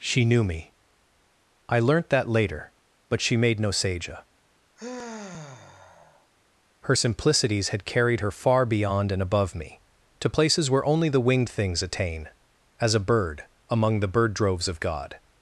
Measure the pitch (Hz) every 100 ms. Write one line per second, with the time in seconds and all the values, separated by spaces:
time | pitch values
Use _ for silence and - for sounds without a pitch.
0 | - 131 117 120 101 80 - _ _ _
1 | _ _ _ _ _ _ - 120 117 160
2 | - 135 117 113 101 76 - _ _ _
3 | _ 117 - 117 120 107 107 92 98 90
4 | - - _ _ _ _ _ _ 233 247
5 | 240 220 202 170 147 127 95 95 - -
6 | - _ _ _ _ _ _ _ - 127
7 | 123 107 156 - 123 104 98 104 - 123
8 | 120 117 104 - 131 127 123 107 101 98
9 | 101 95 92 104 98 85 76 - _ _
10 | _ _ - - 156 - 143 135 - 160
11 | 160 135 120 131 120 - 98 87 92 -
12 | 90 80 78 _ _ _ _ _ 117 107
13 | 98 117 87 73 - _ _ 117 110 107
14 | 98 117 117 95 101 92 95 85 92 76
15 | 65 - _ _